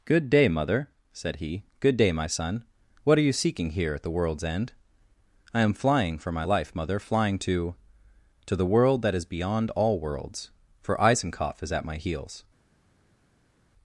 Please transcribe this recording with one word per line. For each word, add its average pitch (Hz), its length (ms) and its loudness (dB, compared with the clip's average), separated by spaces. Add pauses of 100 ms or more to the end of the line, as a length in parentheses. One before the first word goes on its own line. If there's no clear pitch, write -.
"Good 151 260 2
day, 143 160 8
mother," 85 420 0 (240)
said 78 220 -8
he. 80 280 -8 (160)
"Good 135 160 4
day, 110 160 4
my 80 140 -2
son! 87 400 -4 (380)
What 151 160 4
are 151 80 2
you 135 60 2
seeking 90 360 -2
here 78 240 -2
at 71 80 -6
the - 80 -6
world's 82 340 -2
end?" 85 300 -4 (800)
"I 117 80 0
am 104 140 2
flying 117 420 0
for 87 140 -8
my 82 120 -4
life, 85 320 -2
mother, 85 280 -4
flying 107 400 0
to 87 340 -2 (720)
to - 80 -2
the 90 160 0
world 123 320 4
that 92 140 0
is 82 80 -4
beyond 104 460 -4
all 95 280 0
worlds, 73 520 -8 (300)
for - 200 -2
Eisenkopf 90 640 0
is 80 80 -6
at 76 120 -4
my 78 120 -8
heels." 78 480 -8 (1400)